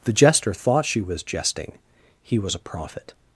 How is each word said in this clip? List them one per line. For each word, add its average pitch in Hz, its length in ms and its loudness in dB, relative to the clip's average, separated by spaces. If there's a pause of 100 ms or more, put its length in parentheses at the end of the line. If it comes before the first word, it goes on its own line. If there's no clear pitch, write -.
The 113 100 0
jester 143 400 6
thought 143 320 0
she - 160 -2
was 90 220 -6
jesting; - 500 -6 (500)
he 117 160 -2
was 95 160 -4
a - 40 -12
prophet. - 540 -12 (220)